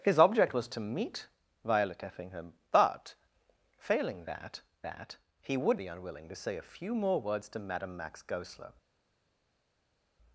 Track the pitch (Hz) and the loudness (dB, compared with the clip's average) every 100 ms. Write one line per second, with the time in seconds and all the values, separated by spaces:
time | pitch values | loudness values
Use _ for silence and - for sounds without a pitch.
0 | 214 156 180 233 180 123 120 120 107 139 | 4 8 8 8 4 2 -2 -6 -4 -2
1 | 247 - - _ _ _ 113 107 101 85 | -4 -6 -14 _ _ _ 0 2 2 -2
2 | - - 90 90 85 - _ 185 165 - | -10 -8 -8 -10 -10 -16 _ 6 6 2
3 | - - _ _ _ _ _ _ - 233 | -16 -20 _ _ _ _ _ _ 0 0
4 | 202 92 85 78 - - _ _ 85 78 | 0 -4 -8 -10 -10 -14 _ _ -10 -10
5 | 110 - _ _ - 135 160 233 92 87 | -14 -16 _ _ -4 0 0 0 -4 -8
6 | 90 78 82 95 117 92 - - 185 233 | -10 -10 -12 -8 -6 -6 -8 -12 -6 -2
7 | 196 175 104 104 - 110 98 90 92 90 | 0 0 0 -4 -4 -10 -6 -6 -6 -8
8 | 78 - - 92 90 - - - _ _ | -10 -12 -8 -6 -6 -14 -18 -20 _ _
9 | _ _ _ _ _ _ _ _ _ _ | _ _ _ _ _ _ _ _ _ _
10 | _ _ _ | _ _ _